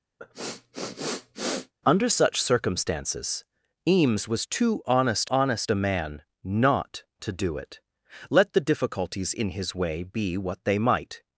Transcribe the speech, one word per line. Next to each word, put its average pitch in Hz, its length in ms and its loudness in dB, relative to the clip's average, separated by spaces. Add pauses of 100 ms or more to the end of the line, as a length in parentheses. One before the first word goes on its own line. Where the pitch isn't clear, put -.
(1900)
Under 196 220 4
such - 340 2
circumstances - 1000 -2 (420)
Eames 156 420 4
was 110 180 -2
too 233 400 0
honest 127 440 2
honest 131 420 0
a 110 40 4
man 90 480 0 (200)
not 110 640 0 (160)
to - 120 -6
do 85 260 -2
it, - 220 -12 (500)
let 180 240 4
the 175 80 4
difficulties 98 720 -2
in 107 160 -2
his 87 240 -6
way 87 300 -2
be 95 340 -4
what 92 260 -6
they 101 140 2
might. 110 440 0 (160)